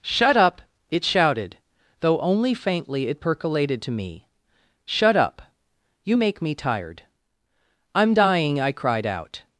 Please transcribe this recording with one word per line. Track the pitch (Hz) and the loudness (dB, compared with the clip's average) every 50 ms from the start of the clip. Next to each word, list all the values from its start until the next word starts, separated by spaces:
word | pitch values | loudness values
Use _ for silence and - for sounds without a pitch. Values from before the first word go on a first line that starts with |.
| - | -6
"Shut | - - - 240 269 285 | -4 -2 2 2 4 4
up," | 233 190 180 - - - _ _ _ _ _ | 4 4 2 2 -4 -20 _ _ _ _ _
it | 156 170 - | -6 -4 -2
shouted, | - - 190 165 156 135 110 101 87 - _ _ _ _ _ _ _ _ _ | 0 0 2 2 2 0 -2 -6 -8 -12 _ _ _ _ _ _ _ _ _
though | - 165 165 - | 0 0 0 0
only | - 180 190 214 233 262 240 | 0 0 0 0 0 -2 -4
faintly | - - 196 180 170 - - 135 139 135 | -4 -4 -4 -4 -4 -6 -6 -6 -4 -4
it | 117 147 _ | -4 -6 _
percolated | - 165 156 - - 165 151 151 147 143 135 113 | -4 -4 -4 -2 -4 -4 -2 -2 0 -2 -2 -6
to | - 135 | -4 -6
me. | 120 110 95 90 80 85 _ _ _ _ _ _ _ _ _ _ _ _ _ | -6 -6 -6 -8 -10 -14 _ _ _ _ _ _ _ _ _ _ _ _ _
"Shut | - - - 220 214 202 | -8 -2 2 2 4 4
up. | 185 120 - _ - - _ _ _ _ _ _ _ _ _ _ _ _ | 4 2 0 _ -12 -20 _ _ _ _ _ _ _ _ _ _ _ _
You | 196 226 | -2 0
make | 247 226 208 190 - | 2 2 0 -2 -2
me | 170 156 151 | -6 -6 -6
tired." | - - 139 117 104 87 80 87 - _ _ _ _ _ _ _ _ _ _ _ _ _ _ _ _ _ _ _ | -4 -4 -4 -4 -4 -6 -10 -16 -20 _ _ _ _ _ _ _ _ _ _ _ _ _ _ _ _ _ _ _
"I'm | 196 214 220 | 2 4 4
dying," | 226 214 202 190 185 175 156 147 143 143 | 6 4 4 4 4 2 2 0 0 0
I | 135 139 139 | 0 -2 -2
cried | - - 127 117 110 107 | -2 -2 0 0 0 0
out. | 107 95 85 80 - - - _ _ _ | -2 -4 -4 -8 -12 -16 -20 _ _ _